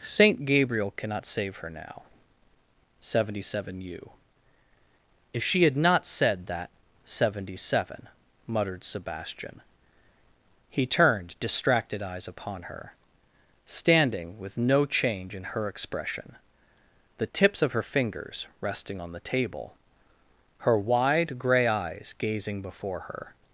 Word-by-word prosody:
Saint 210 -9 +6
Gabriel 125 -7 +3
cannot 105 -1 -4
save 95 -1 -1
her 80 - -10
now. 80 -1 -14 1.0
seventy 105 -3 -1
seven 95 -2 -5
u 90 -2 -12 1.2
If 120 -2 -3
she 185 - +3
had 150 -5 +6
not 175 +4 +5
said 90 -2 +2
that, 90 0 -7 0.3
seventy 95 -2 -1
seven - - -1 0.4
muttered 100 -5 -3
Sebastian; - - -5 1.1
he 130 - 0
turned 120 - +4
distracted 105 -1 +2
eyes 90 -2 -6
upon - - -10
her - - -13 0.7
standing 130 - +3
with 95 +3 -12
no 135 +4 +4
change 105 -9 -1
in 95 - -11
her 110 +1 -4
expression, 100 - -5 0.9
the - - -1
tips 200 -3 +4
of 140 -5 +2
her 115 - 0
fingers 120 -9 -3
resting 100 -2 -4
on 85 0 -11
the 85 - -11
table; 125 -6 -4 0.8
her 115 -2 +4
wide 130 +6 +2
grey 125 -1 +4
eyes 105 -4 -3
gazing 105 -2 -3
before 90 -4 -8
her - - -12
110 Hz, 120 wpm, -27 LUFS, 95-130 Hz, 1.2 s, Saint